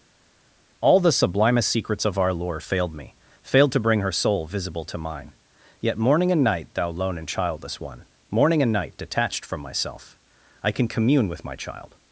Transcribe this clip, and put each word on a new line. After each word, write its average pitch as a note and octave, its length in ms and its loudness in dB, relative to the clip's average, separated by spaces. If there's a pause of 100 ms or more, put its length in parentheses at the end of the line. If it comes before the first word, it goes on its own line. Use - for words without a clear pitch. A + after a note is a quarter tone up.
(800)
All D3+ 200 6
the F3 120 4
sublimest A2 560 2
secrets - 380 -2
of F#2+ 140 0
our F#2 120 2
lore E2+ 280 -4
failed F2+ 340 -2
me, - 220 -14 (260)
failed C3+ 300 4
to C3 80 2
bring A2 220 2
her G2 100 0
soul F#2+ 340 0
visible E2+ 380 -6
to F2 140 -10
mine; D#2 360 -8 (460)
yet A2 180 -2
morning D3+ 320 2
and D#3+ 140 4
night, F2+ 300 0
thou F2 160 -2
lone F2+ 280 -4
and D#2+ 100 -8
childless D#2+ 520 -4
one, C2 240 -10 (260)
morning D3 320 2
and A#2+ 100 2
night, F2+ 240 -2
detached - 480 -4
from E2 160 -8
myself, - 600 -10 (420)
I G#2 80 0
can A#2 180 0
commune A#2+ 400 2
with E2+ 160 -8
my C#2 120 -8
child! G1+ 400 -14 (160)